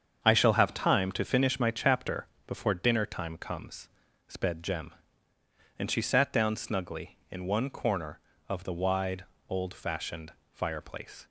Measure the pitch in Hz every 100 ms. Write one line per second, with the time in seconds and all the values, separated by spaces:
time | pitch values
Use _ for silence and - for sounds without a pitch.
0 | _ _ 113 113 120 107 101 - 170 117
1 | 95 - 123 127 131 - 117 113 139 127
2 | - - - _ - - 107 92 120 117
3 | 104 - 82 82 - 85 107 - - _
4 | _ _ _ - 92 82 82 85 73 -
5 | _ _ _ _ _ _ _ - 101 -
6 | - 127 139 120 110 107 - 101 87 80
7 | 85 _ _ 92 92 107 135 - 117 95
8 | 78 76 _ _ _ 92 95 87 92 95
9 | 95 92 - _ _ 95 92 - 87 80
10 | - 80 78 - _ _ 82 80 - -
11 | - - -